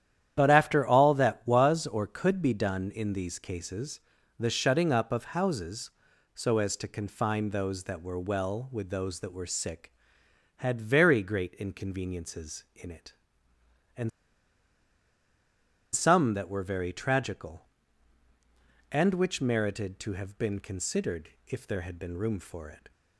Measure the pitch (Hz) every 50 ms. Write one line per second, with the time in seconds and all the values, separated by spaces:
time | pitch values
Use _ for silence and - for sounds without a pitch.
0 | _ _ _ _ _ _ _ - 139 135 147 151 151 - - 151 131 - 123 131
1 | 143 147 147 135 135 113 101 - _ 117 120 123 135 147 165 160 151 139 104 107
2 | 104 - _ - - 185 196 190 165 135 113 98 110 98 95 92 95 98 - 113
3 | 110 104 98 98 92 87 - - - - 92 87 85 - 90 98 131 151 - -
4 | _ _ _ _ _ _ _ - 113 117 - - - 135 131 160 175 165 131 113
5 | 113 - 123 117 - - - 170 190 196 160 107 85 82 101 117 - - _ _
6 | _ _ _ _ _ _ _ - - 127 113 110 104 101 - - - - - 110
7 | 104 98 - - 117 107 107 107 107 104 98 101 98 98 98 92 92 - 92 82
8 | 85 92 90 90 90 98 101 98 92 92 101 113 127 131 127 110 98 90 98 95
9 | 95 95 90 - - 95 90 92 87 - - - - 87 80 - - _ _ _
10 | _ _ _ _ _ _ _ _ _ _ _ _ - 127 123 113 110 107 131 151
11 | 175 180 143 110 95 90 107 98 92 87 - - 107 98 90 - 101 98 92 95
12 | 92 92 90 87 82 - - 85 80 80 - - - _ _ - - 90 82 -
13 | _ - _ _ _ _ _ _ _ _ _ _ _ _ _ _ _ _ _ -
14 | 120 113 _ _ _ _ _ _ _ _ _ _ _ _ _ _ _ _ _ _
15 | _ _ _ _ _ _ _ _ _ _ _ _ _ _ _ _ _ _ - -
16 | - 160 175 185 147 117 104 98 98 - 98 98 92 92 98 92 90 90 90 -
17 | - 135 131 135 120 - 95 _ - 80 82 85 _ _ _ _ _ _ _ _
18 | _ _ _ _ _ _ _ _ _ _ _ _ _ _ _ _ _ _ - 143
19 | 175 202 185 175 185 - - - 139 120 117 110 107 101 98 - 104 95 98 _
20 | - 110 95 92 101 95 101 _ 120 107 101 98 - - 98 90 - - - 196
21 | 196 123 87 82 76 - _ _ _ - - - - - 107 92 85 95 90 85
22 | 90 87 87 87 104 113 107 90 - - - 85 78 76 - - _ - _ _
23 | _ _ _